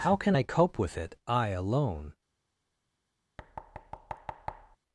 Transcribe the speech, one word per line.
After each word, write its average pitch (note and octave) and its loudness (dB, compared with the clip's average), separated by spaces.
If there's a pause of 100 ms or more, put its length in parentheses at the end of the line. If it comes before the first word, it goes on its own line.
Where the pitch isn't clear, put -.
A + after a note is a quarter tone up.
How F#3 4
can G3 2
I D#3 4
cope F3 2
with F#2 -2
it E2+ -8 (100)
I A#2+ 0
alone? F#2 -2 (2750)